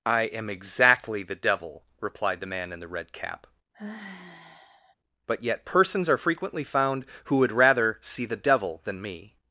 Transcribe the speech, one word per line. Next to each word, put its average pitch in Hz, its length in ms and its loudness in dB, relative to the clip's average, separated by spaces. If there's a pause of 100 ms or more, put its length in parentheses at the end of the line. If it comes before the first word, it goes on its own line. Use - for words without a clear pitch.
"I 117 180 2
am 113 260 -6
exactly 104 720 2
the 92 120 -6
devil," 87 500 -2 (140)
replied 98 400 -4
the 95 60 -8
man 92 260 -6
in 85 80 -10
the 85 80 -12
red 85 260 -10
cap; - 340 -12 (1800)
"but 117 160 -2
yet 117 220 -4
persons 180 460 2
are 135 80 4
frequently 170 460 -4
found 135 420 -2 (180)
who 139 140 2
would 123 140 4
rather 120 500 4
see - 240 -6
the 110 100 -4
devil 98 480 0
than 98 160 -6
me." 95 360 -12 (140)